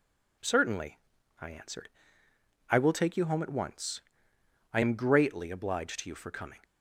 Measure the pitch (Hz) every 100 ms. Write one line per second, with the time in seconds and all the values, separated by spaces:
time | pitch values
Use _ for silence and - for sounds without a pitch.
0 | _ _ _ _ - 262 277 190 76 -
1 | _ _ _ _ 82 80 - - - _
2 | _ _ _ _ _ _ _ 120 143 160
3 | 170 185 165 160 - 139 - - - -
4 | _ _ _ _ _ _ _ 113 117 113
5 | 127 143 147 87 85 90 101 90 82 -
6 | 92 78 87 - 80 - _ _